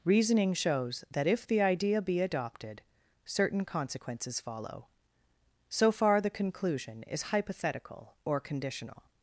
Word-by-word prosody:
Reasoning 205 0 +5
shows 130 -8 0
that 140 0 0
if 235 +1 +2
the 220 -2 +3
idea 200 +2 +3
be 180 -2 0
adopted, 115 - -4 0.4
certain 195 0 +1
consequences 125 -6 -5
follow. 110 -2 -8 0.8
So 220 0 +5
far 210 -1 +5
the 205 - 0
conclusion 180 - -4
is 150 - -5
hypothetical 205 -2 -3
or 145 -2 0
conditional. 140 -3 -7
180 Hz, 125 wpm, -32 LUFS, 130-205 Hz, 0.8 s, Reasoning